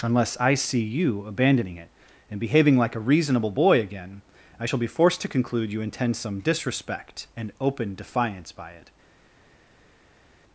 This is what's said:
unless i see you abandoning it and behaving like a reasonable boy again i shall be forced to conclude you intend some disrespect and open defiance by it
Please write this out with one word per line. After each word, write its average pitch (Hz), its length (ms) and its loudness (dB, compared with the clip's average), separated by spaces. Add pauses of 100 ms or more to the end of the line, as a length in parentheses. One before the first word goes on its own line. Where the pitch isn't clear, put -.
unless 117 360 2
i 131 160 4
see 131 260 -2
you 110 460 -2
abandoning 107 500 2
it 85 140 -18 (380)
and 104 100 -8
behaving 139 380 4
like 117 180 2
a 120 40 -4
reasonable 127 520 2
boy 139 300 4
again 98 400 -10 (380)
i 117 60 -6
shall 117 160 -2
be 117 80 0
forced 175 340 2
to - 60 -6
conclude 117 440 -2
you 110 100 -4
intend 117 340 -2
some 98 240 -6
disrespect - 960 -6
and 110 240 -8
open 131 360 -2
defiance 101 560 -4
by 85 200 -16
it 82 200 -20 (1600)